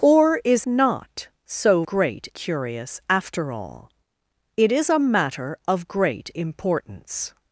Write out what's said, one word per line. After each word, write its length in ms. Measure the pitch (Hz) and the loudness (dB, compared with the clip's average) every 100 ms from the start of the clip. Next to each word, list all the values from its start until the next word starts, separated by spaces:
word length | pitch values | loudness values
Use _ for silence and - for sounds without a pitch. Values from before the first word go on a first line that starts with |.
Or 400 | 294 311 311 320 | 8 6 4 2
is 220 | 247 240 | 2 0
not 600 | 254 247 269 143 - - - _ | 2 2 2 0 -10 -18 -18 _
so 380 | _ - 214 175 165 | _ 2 4 4 2
great 420 | 196 156 92 - | 0 -2 -4 -16
curious 720 | - - 156 123 117 123 - - | -12 -6 -4 -4 -8 -10 -14 -2
after 420 | 190 - - 147 | -2 -2 -6 -6
all? 400 | 117 87 58 - _ _ _ _ _ _ - | -8 -10 -14 -20 _ _ _ _ _ _ 2
It 140 | 220 | 2
is 180 | 262 311 | 2 2
a 100 | 311 | 2
matter 600 | 277 214 143 - 131 160 - | 4 2 0 -4 -8 -6 -2
of 220 | 185 175 | -2 -2
great 420 | 196 185 110 - | -2 -2 -2 -10
importance. 1000 | 151 165 - 190 165 - 98 - - - _ _ | -8 -8 -6 -2 -2 -4 -18 -14 -12 -12 _ _